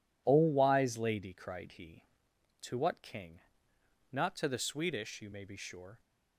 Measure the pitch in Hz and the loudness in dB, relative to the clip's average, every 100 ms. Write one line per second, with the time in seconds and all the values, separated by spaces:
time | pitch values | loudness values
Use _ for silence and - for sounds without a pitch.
0 | _ _ - 147 160 139 139 139 131 113 | _ _ 6 6 6 6 6 6 4 2
1 | 113 107 95 90 - 90 87 - 85 82 | 0 0 -4 -12 -10 -10 -12 -14 -16 -16
2 | _ _ _ _ _ _ - 123 156 - | _ _ _ _ _ _ -6 0 0 -2
3 | - 110 85 85 _ _ _ _ _ _ | -12 -14 -14 -18 _ _ _ _ _ _
4 | _ 131 175 - 151 123 - 143 175 127 | _ -2 -2 -2 -2 -2 -4 -2 -2 -2
5 | 110 - 107 101 98 101 - 90 92 113 | -6 -10 -12 -12 -12 -12 -12 -12 -16 -18
6 | _ _ _ | _ _ _